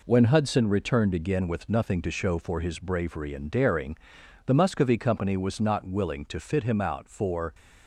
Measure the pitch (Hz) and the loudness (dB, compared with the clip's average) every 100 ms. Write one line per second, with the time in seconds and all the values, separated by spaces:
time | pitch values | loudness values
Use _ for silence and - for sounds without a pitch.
0 | - 120 120 160 139 135 110 101 - 123 | 4 6 6 6 4 0 2 0 2 2
1 | 104 90 85 92 90 85 - 113 - 92 | 2 0 0 -2 -2 -4 0 -2 0 -2
2 | 85 - 95 85 - 82 85 82 90 90 | -2 -2 -2 -2 -2 -4 -4 -6 -4 -4
3 | 85 80 73 71 76 113 135 82 67 76 | -4 -6 -8 -8 -4 0 0 0 -4 -12
4 | - - - - - 135 190 - 127 117 | -16 -20 -20 -12 0 2 2 2 2 2
5 | 123 107 98 95 95 - 107 104 92 95 | 0 0 -2 -2 -2 -2 0 0 -2 -4
6 | 90 71 71 90 - 151 113 107 90 69 | -2 -4 -8 -10 -4 -2 0 -2 -2 -4
7 | - - 101 85 82 - - - | -10 -6 -4 -2 -6 -10 -20 -20